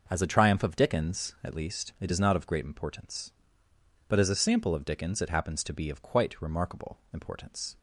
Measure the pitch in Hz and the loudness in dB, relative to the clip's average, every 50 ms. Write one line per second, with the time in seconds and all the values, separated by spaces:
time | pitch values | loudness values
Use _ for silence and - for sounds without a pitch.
0 | _ - 92 82 95 80 - 113 107 104 101 95 - 95 - - 131 - - 80 | _ -4 -2 0 0 4 6 8 8 8 6 4 2 -2 4 2 2 4 4 0
1 | 78 82 92 - - - - _ - - - 80 78 85 - - - - - _ | 0 -2 -4 -4 -8 -10 -10 _ -10 -8 -6 -4 -6 -6 -6 -8 -10 -12 -8 _
2 | 98 85 90 85 101 101 95 85 - - 85 78 60 73 78 - - 76 - - | -4 -2 0 2 4 4 2 2 0 -2 -4 -2 -2 -6 -8 -6 -8 -8 -8 -10
3 | - _ - - - - _ _ _ _ _ _ _ _ _ _ _ _ _ _ | -16 _ -12 -12 -12 -12 _ _ _ _ _ _ _ _ _ _ _ _ _ _
4 | _ _ 107 101 101 90 98 - - 214 240 233 - 95 82 73 73 - 78 - | _ _ 4 4 6 4 4 0 2 2 2 2 2 0 -2 0 -2 -4 -4 -4
5 | 82 85 101 - 90 - 82 80 - - 80 78 - - 76 - 78 76 71 - | -4 -4 -2 -2 -2 0 0 0 0 -2 -6 -6 -6 -6 -6 -4 -4 -6 -6 -8
6 | - - - 123 107 - - - - 78 80 82 90 - - - - - - _ | -12 0 0 2 2 2 -2 -8 -6 -4 -2 -2 -2 -2 -4 -12 -12 -14 -14 _
7 | _ _ - - - - - - - - - - - - - _ | _ _ -14 -12 -10 -10 -12 -12 -14 -16 -12 -12 -12 -12 -12 _